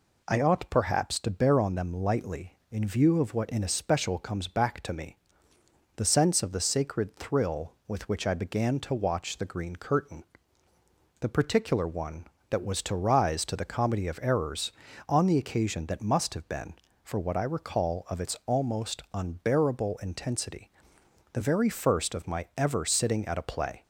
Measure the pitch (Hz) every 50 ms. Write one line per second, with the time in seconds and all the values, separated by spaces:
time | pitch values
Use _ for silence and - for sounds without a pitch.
0 | _ _ _ _ _ - 113 113 139 156 180 - - _ - 127 107 - - -
1 | - - - - - 107 95 - 127 135 143 135 107 98 92 92 90 87 85 90
2 | 95 101 110 117 - 101 90 69 92 92 _ _ _ _ 117 107 107 104 98 120
3 | 143 165 165 165 139 110 - 117 107 - - 113 98 90 - - - - 151 143
4 | - - 92 85 - - 107 101 92 90 _ 110 120 117 - - - - 87 80
5 | 80 78 - _ _ _ _ _ _ _ _ _ _ _ _ _ _ _ _ -
6 | 107 - - 147 156 180 170 - - 95 95 92 - - - 135 139 139 - 123
7 | 107 95 _ - - - 143 139 110 87 78 73 78 - _ _ _ - 107 90
8 | - - 104 - - 98 92 82 95 90 - 107 113 120 135 139 - - 135 113
9 | 101 90 85 - - - - - 98 - - 90 85 87 87 - - - 139 143
10 | - - - 78 - _ _ _ _ _ _ _ _ _ _ _ _ _ _ _
11 | _ _ _ _ - 117 - - 143 - - 226 220 - - 104 85 85 80 85
12 | 80 80 80 90 85 - _ _ _ _ 110 98 - 101 95 - - - 104 90
13 | 90 110 131 139 110 82 78 78 - - 101 85 92 - - - 120 120 117 104
14 | 92 87 82 - - 127 131 107 78 76 73 - - - _ - - - - -
15 | - - 147 151 180 190 170 139 - - - 117 110 101 - 85 80 78 92 -
16 | 110 104 131 165 - - - 82 76 _ 80 69 58 85 85 - _ _ _ _
17 | _ - - 104 82 87 87 90 110 135 165 160 _ - - 110 90 85 85 92
18 | - - 98 87 90 - - - _ - 123 135 139 123 113 110 110 - - -
19 | - _ - 98 92 87 85 87 _ 113 127 156 156 143 123 123 110 101 101 -
20 | - 92 85 - - 127 123 - - - - - - _ _ _ _ _ _ _
21 | _ _ _ _ _ _ - 120 104 139 156 196 240 220 - - - 139 101 82
22 | - - - 87 - - 85 85 85 _ _ 131 139 147 143 95 78 - - -
23 | 123 113 110 110 101 - 85 87 - - - - 76 - - - _